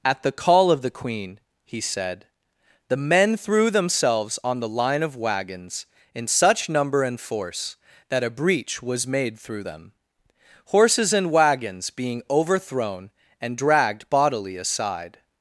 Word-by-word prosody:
At 130 Hz, 0 st, 0 dB
the 135 Hz, -, +1 dB
call 180 Hz, +4 st, +5 dB
of 155 Hz, -5 st, +2 dB
the 130 Hz, -1 st, -4 dB
queen, 105 Hz, -6 st, -9 dB, 0.2 s
he 115 Hz, -, -10 dB
said, 90 Hz, -4 st, -4 dB, 0.6 s
the 125 Hz, -, -1 dB
men 180 Hz, +10 st, +4 dB
threw 215 Hz, +2 st, +2 dB
themselves 145 Hz, -, +1 dB
on 125 Hz, 0 st, -2 dB
the 115 Hz, -, -4 dB
line 125 Hz, +7 st, -1 dB
of 155 Hz, -4 st, -4 dB
wagons 95 Hz, -6 st, -6 dB, 0.3 s
in 115 Hz, 0 st, -9 dB
such 220 Hz, -, +4 dB
number 140 Hz, -3 st, +1 dB
and 125 Hz, -2 st, -4 dB
force -, -, -7 dB, 0.3 s
that 130 Hz, -1 st, 0 dB
a 120 Hz, -, -1 dB
breach 160 Hz, +11 st, -1 dB
was 125 Hz, 0 st, -3 dB
made 130 Hz, -4 st, -3 dB
through 110 Hz, -2 st, -10 dB
them, 80 Hz, -2 st, -14 dB, 0.7 s
horses 220 Hz, +1 st, +5 dB
and 185 Hz, -6 st, +1 dB
wagons 130 Hz, -, +2 dB
being 125 Hz, -2 st, -7 dB
overthrown 130 Hz, -, -1 dB, 0.3 s
and 120 Hz, +1 st, -7 dB
dragged 140 Hz, -8 st, +2 dB
bodily 130 Hz, -10 st, +1 dB
aside. 90 Hz, 0 st, -4 dB
130 Hz, 150 wpm, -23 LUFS, 110-160 Hz, 0.7 s, call